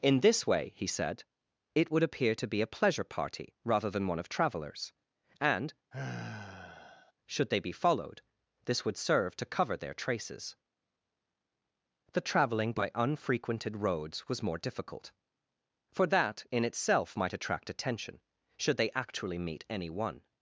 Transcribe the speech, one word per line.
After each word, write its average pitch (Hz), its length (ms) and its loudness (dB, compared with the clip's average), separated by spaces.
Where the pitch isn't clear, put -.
In 135 200 6
this 220 260 4
way, 85 280 2
he 95 120 -4
said, 87 360 -4
it 160 160 4
would 156 120 4
appear 117 320 2
to 117 120 -4
be 104 140 0
a - 140 -2
pleasure 190 280 2
party - 500 -6
rather 110 260 2
than 98 180 0
one 85 120 0
of 87 80 -8
travellers, 90 640 -4
and, 135 340 0
should - 240 -2
they 104 100 2
be 92 120 -6
followed, 135 500 0
this - 180 0
would 107 140 0
serve 110 380 2
to - 100 -6
cover 123 300 0
their 71 180 -8
traces. - 640 -6
The 175 80 0
travelling 117 520 2
by 104 220 0
unfrequented 117 840 0
roads 85 500 -2
was 127 140 -4
more 82 160 -2
difficult; - 540 -8
for 185 160 4
that 143 420 2
in 117 140 2
itself 117 520 0
might 92 180 0
attract - 360 -4
attention - 500 -6
should - 220 0
they 113 180 2
actually 104 420 -4
meet 85 320 -4
any 92 200 -4
one. 87 320 -4